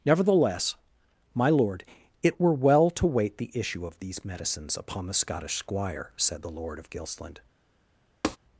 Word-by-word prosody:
"Nevertheless, 180 +3 +4 0.6
my 125 +3 +4
lord, 110 - +2 0.4
it 170 +2 +3
were 175 -2 +5
well 145 +4 +7
to 175 - 0
wait 105 - +1
the 120 - -7
issue 100 -7 -4
of 85 0 -13
these 95 +2 -9
medicines 90 -5 -3
upon 95 -2 -8
the 95 - -8
Scottish - - 0
squire," 100 -2 -5
said - - +1
the 85 - -10
Lord 80 -1 -9
of 80 - -19
Gilsland. - - -10
105 Hz, 155 wpm, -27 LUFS, -, 0.6 s, well